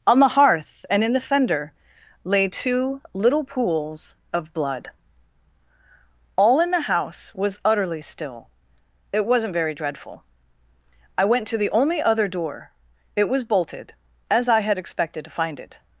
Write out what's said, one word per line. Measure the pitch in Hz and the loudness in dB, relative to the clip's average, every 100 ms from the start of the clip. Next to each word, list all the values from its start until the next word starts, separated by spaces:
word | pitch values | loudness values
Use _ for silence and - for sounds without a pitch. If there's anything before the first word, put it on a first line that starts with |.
| - | 4
On | 254 | 6
the | 269 | 6
hearth | 277 277 156 - - - | 6 4 4 -4 -20 -2
and | 202 | 0
in | 226 | 2
the | 254 | -2
fender | - 277 254 175 151 _ _ _ _ _ | 0 0 2 0 -4 _ _ _ _ _
lay | 185 196 196 | -2 0 0
two | - 254 247 262 269 - | -2 -2 0 -2 -6 -10
little | 196 226 302 | 0 2 2
pools | 277 254 226 160 151 156 - - _ | -2 -2 0 0 -4 -6 -8 -8 _
of | 175 160 | -6 -6
blood. | 165 139 131 - _ _ _ _ _ _ _ _ _ _ _ _ _ _ | -4 -4 -4 -10 _ _ _ _ _ _ _ _ _ _ _ _ _ _
All | - 208 277 | 2 4 4
in | 349 | 2
the | 349 | 0
house | 254 175 156 - - | 0 -2 -2 -6 -8
was | - 202 190 | -4 -4 0
utterly | 220 220 185 165 | 0 0 -2 -6
still. | - - 147 117 - _ _ _ _ _ _ | -10 -10 -10 -10 -18 _ _ _ _ _ _
It | 214 | -2
wasn't | 208 247 220 | 0 0 0
very | 170 160 | -2 -4
dreadful. | 147 147 151 - - _ _ _ _ _ _ _ _ _ - | -4 -8 -8 -18 -20 _ _ _ _ _ _ _ _ _ -2
I | |
went | 202 240 220 | 2 2 0
to | 220 | -2
the | 208 | 0
only | 220 285 339 | 2 0 0
other | - 220 202 | 0 0 0
door. | 175 160 131 151 _ _ _ _ | -2 -6 -8 -16 _ _ _ _
It | - 202 | -2 0
was | 269 | 0
bolted | 233 208 170 139 - - _ _ _ | 2 0 0 -8 -16 -20 _ _ _
as | 226 247 | 0 4
I | 220 | 2
had | 214 190 | 2 -2
expected | 180 - 165 156 | -2 -4 -4 -4
to | 147 | -10
find | - 165 139 | -6 -4 -6
it. | - - _ _ | -14 -20 _ _